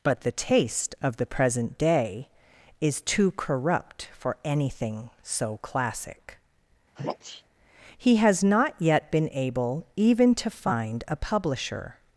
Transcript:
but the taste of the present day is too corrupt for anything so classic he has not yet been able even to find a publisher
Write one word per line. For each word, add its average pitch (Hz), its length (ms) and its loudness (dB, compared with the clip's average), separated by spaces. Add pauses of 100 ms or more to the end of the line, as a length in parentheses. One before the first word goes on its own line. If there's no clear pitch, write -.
but 139 180 0
the 123 100 -2
taste - 680 -2
of 131 160 -2
the 123 80 -2
present 120 520 -2
day 139 520 0 (500)
is 151 220 0
too 196 300 2
corrupt - 840 -4
for 127 260 -4
anything 123 680 -4 (100)
so 107 400 -6
classic - 760 -6 (1600)
he 240 200 4
has 208 280 4
not 214 340 2
yet 160 320 2
been 156 220 0
able 127 540 -2 (100)
even 240 400 6
to - 140 -4
find 196 580 -4
a 156 80 -4
publisher 139 840 -4 (180)